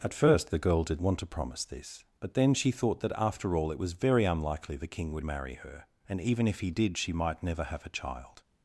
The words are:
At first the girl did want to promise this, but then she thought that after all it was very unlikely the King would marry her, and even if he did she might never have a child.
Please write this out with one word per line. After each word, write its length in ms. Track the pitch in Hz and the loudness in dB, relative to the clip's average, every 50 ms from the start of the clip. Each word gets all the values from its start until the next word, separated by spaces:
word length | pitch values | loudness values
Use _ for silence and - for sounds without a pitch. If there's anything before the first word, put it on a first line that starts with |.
| - | -4
At 120 | - - | -6 0
first 340 | - 143 156 147 80 - - | 4 6 6 8 6 4 0
the 80 | - | -2
girl 260 | 78 - 92 85 82 80 | 2 4 4 4 4 4
did 160 | - 80 73 | 0 -2 0
want 180 | 87 95 92 - | 2 0 0 0
to 60 | 98 | -4
promise 400 | - - 80 69 64 64 - - | -8 -6 -6 -6 -6 -6 -10 -10
this, 400 | - - - - - - - - _ _ _ | -10 -10 -12 -12 -14 -18 -18 -20 _ _ _
but 140 | - - _ | -10 -4 _
then 180 | 135 131 135 135 | 4 4 4 4
she 180 | - - 131 | 4 2 0
thought 300 | 120 - 123 113 101 - | 0 2 0 0 0 0
that 100 | - 107 - | -2 -4 -2
after 400 | - 110 107 - - - 98 87 | 0 0 -2 -2 -2 -2 0 2
all 120 | 80 78 78 | 2 2 0
it 100 | 78 - | -2 -2
was 120 | 92 87 | -4 -4
very 320 | 85 - - 131 131 120 107 | -2 0 2 4 6 6 6
unlikely 540 | 90 85 80 76 76 76 73 - - 76 | 4 2 2 0 -2 -4 -4 -6 -8 -8
the 100 | 69 82 | -8 -8
King 240 | 82 - - 85 78 | -8 -6 -6 -6 -4
would 140 | 76 78 | -4 -4
marry 320 | 73 76 73 69 67 64 62 | -4 -4 -4 -4 -6 -8 -10
her, 320 | - - 67 69 76 - _ _ _ _ | -12 -14 -16 -16 -18 -20 _ _ _ _
and 140 | - 98 92 | -8 -6 -4
even 260 | 85 120 120 113 117 | 0 0 2 2 2
if 140 | 110 95 - | 0 0 0
he 100 | - 90 | -4 -4
did 280 | 85 - 113 101 87 - | 0 0 0 0 0 -4
she 140 | - - | -4 -4
might 300 | 82 82 85 82 76 - | -2 0 0 -2 -2 -2
never 200 | - 90 82 82 | -4 -4 -2 -2
have 240 | 76 - 80 76 - | -4 -6 -6 -10 -10
a 80 | - - | -10 -10
child. 480 | - - 67 65 62 64 - - - _ _ _ _ | -8 -8 -8 -8 -10 -12 -16 -20 -20 _ _ _ _